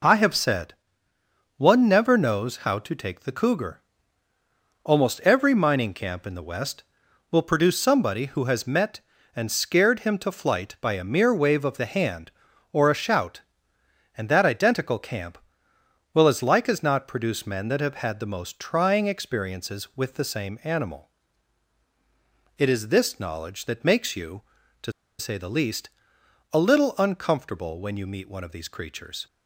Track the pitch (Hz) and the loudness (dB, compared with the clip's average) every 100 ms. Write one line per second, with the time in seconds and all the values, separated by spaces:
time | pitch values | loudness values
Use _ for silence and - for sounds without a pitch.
0 | 156 208 208 - - 95 80 _ _ _ | 4 4 4 2 0 0 -4 _ _ _
1 | _ _ _ _ _ _ 143 247 233 196 | _ _ _ _ _ _ 6 6 6 6
2 | 233 247 131 104 120 - - 101 - 151 | 6 4 4 0 -2 -4 -2 -2 -4 -8
3 | 98 87 - - 233 208 92 - _ _ | -6 -8 -10 -2 0 0 -4 -10 _ _
4 | _ _ _ _ _ _ _ _ - 151 | _ _ _ _ _ _ _ _ 2 4
5 | 127 - 180 262 277 240 151 139 110 90 | 4 2 4 4 4 4 4 2 0 -4
6 | 98 90 104 87 80 87 139 - _ _ | -6 -6 -8 -10 -8 -6 -6 -10 _ _
7 | _ _ _ 165 165 156 175 170 - 277 | _ _ _ 0 2 4 4 4 2 4
8 | 123 98 135 - 127 120 - 151 214 - | 2 -2 -4 -4 -2 -2 0 0 0 -6
9 | _ _ _ - 113 - - 170 208 240 | _ _ _ -8 -4 -4 0 2 4 2
10 | 220 202 196 - 147 95 98 - 117 98 | -2 -2 -4 -4 -2 -2 -4 -6 -4 -4
11 | 92 151 233 208 143 151 139 - 120 196 | -2 0 2 2 2 2 -2 -4 -6 -2
12 | 143 82 82 _ _ _ _ 151 147 147 | -2 -4 -14 _ _ _ _ 2 4 2
13 | - 202 87 - _ _ _ _ _ _ | 0 0 -2 -10 _ _ _ _ _ _
14 | _ - 110 160 190 117 214 233 - 113 | _ -12 0 2 2 4 2 2 -2 -6
15 | - 113 87 - _ _ _ _ _ _ | -4 -8 -8 -14 _ _ _ _ _ _
16 | _ 160 156 120 127 196 - - 151 135 | _ 4 4 4 2 2 2 -2 0 -2
17 | - 123 113 104 107 98 107 143 147 - | -4 -6 -4 -6 -6 -8 -4 -4 -4 -4
18 | 117 104 107 92 87 - - 165 185 208 | -6 -6 -8 -8 -10 -14 -4 -2 0 0
19 | 202 196 - 113 95 92 - 101 - - | -2 -6 -6 -6 -4 -8 -10 -12 -12 -6
20 | 127 - - - 98 104 156 160 104 71 | -6 -4 -6 -6 -8 -8 -6 -4 -4 -10
21 | _ _ _ _ _ _ _ _ _ _ | _ _ _ _ _ _ _ _ _ _
22 | _ _ _ _ _ _ 139 123 110 185 | _ _ _ _ _ _ 0 0 2 0
23 | 247 - 92 80 82 104 - 117 156 233 | 0 -6 -8 -8 -10 -10 -8 -2 0 0
24 | - - 80 95 _ _ _ _ - - | 0 -8 -10 -12 _ _ _ _ -12 -12
25 | _ - - 101 90 131 123 110 - _ | _ -14 -8 -8 -4 -2 -2 -4 -12 _
26 | _ _ _ _ _ 156 185 294 285 - | _ _ _ _ _ 2 4 4 4 2
27 | 196 180 - 151 - 92 85 82 101 104 | 0 0 0 -2 -2 -8 -8 -6 -6 -6
28 | 95 98 95 98 87 82 82 - 82 - | -6 -8 -10 -10 -10 -12 -12 -12 -12 -12
29 | 78 - - _ | -14 -14 -14 _